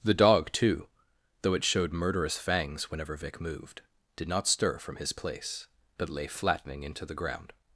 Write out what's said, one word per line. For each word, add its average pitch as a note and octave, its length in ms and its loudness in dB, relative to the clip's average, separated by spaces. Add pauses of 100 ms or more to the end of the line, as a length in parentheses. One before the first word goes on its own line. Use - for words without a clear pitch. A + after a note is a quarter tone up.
The G#2+ 100 6
dog, G#2 380 8
too, G2+ 360 2 (540)
though F#2+ 120 2
it F2+ 100 0
showed F2 300 0
murderous F2 440 -2
fangs D#2 520 -2
whenever D#2 260 -6
Vic D#2 240 -10
moved, - 420 -8 (340)
did E2 120 -6
not F2+ 200 0
stir - 320 2
from - 160 -10
his - 180 -6
place, - 540 -8 (300)
but F2 120 -2
lay D2 180 -6
flattening C#2+ 560 -2
into - 220 -8
the - 80 -10
ground. - 400 -8 (220)